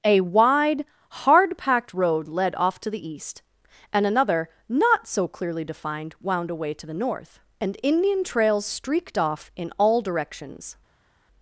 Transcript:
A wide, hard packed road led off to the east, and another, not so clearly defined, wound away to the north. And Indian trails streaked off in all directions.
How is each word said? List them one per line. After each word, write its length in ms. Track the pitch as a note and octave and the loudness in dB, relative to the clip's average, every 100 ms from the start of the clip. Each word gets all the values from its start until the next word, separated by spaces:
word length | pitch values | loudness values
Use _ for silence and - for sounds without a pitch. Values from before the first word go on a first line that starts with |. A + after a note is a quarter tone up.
A 180 | G#3+ G3+ | 4 4
wide, 640 | F3+ G3 A#3+ C#4+ D4+ D4 - _ _ | 4 4 4 4 2 -2 -6 _ _
hard 480 | - - D#4+ F#4+ F4 | -4 6 6 6 -2
packed 360 | - A#3+ - | 0 0 -2
road 340 | F3+ F3 D#3+ D#3+ | 0 2 0 -2
led 280 | E3 F#3+ | -2 -2
off 240 | - F3+ - | 0 -2 -2
to 80 | A3 | -8
the 180 | G#3 D#3+ | -8 -10
east, 360 | D3 - - _ _ _ - _ | -12 -14 -18 _ _ _ -20 _
and 140 | G3+ G3+ | 0 2
another, 420 | A3+ C4+ E3+ E3 _ - | 2 2 0 -2 _ -4
not 400 | B3+ A#4 A#4 - | 0 2 2 0
so 180 | - F3 | -2 -2
clearly 380 | - F3 E3 | -4 -6 -4
defined, 500 | D#3 D3+ D3+ D3+ D#3+ - | -8 -8 -8 -6 -10 -8
wound 300 | F#3+ F3+ F3 | -4 -2 -2
away 220 | D#3+ D3+ | -6 -6
to 120 | D3+ D#3 | -6 -10
the 60 | |
north. 480 | D#3+ B3 F#3+ F3 _ _ _ | -6 -4 -6 -12 _ _ _
And 160 | G3 - | -6 -2
Indian 400 | C#4 D#4+ G4 G4 | 0 2 2 0
trails 420 | F4+ A#3 A3 G#3 | -2 2 2 2
streaked 540 | G#3 - - D#4+ - G3+ | -2 -10 -2 -4 -2 -2
off 320 | D#3+ D3+ - - | -2 -4 -10 -10
in 160 | E3 - | -10 0
all 220 | G#3 A#3 | 2 2
directions. 760 | G3 E3+ D3 - C#3+ - - - _ _ _ _ _ _ | 0 -4 -6 -10 -16 -14 -18 -20 _ _ _ _ _ _